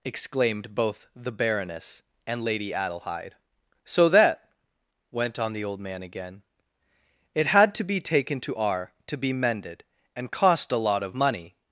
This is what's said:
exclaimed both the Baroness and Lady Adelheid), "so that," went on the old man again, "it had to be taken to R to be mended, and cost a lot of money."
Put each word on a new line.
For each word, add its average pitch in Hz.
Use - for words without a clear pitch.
exclaimed 113
both 107
the 123
Baroness 104
and 117
Lady 104
Adelheid), 87
"so 170
that," 175
went 120
on 113
the 107
old 101
man 95
again, 92
"it 156
had 202
to 214
be 185
taken 143
to 131
R 98
to 147
be 131
mended, 113
and 123
cost 180
a 120
lot 101
of 98
money." 117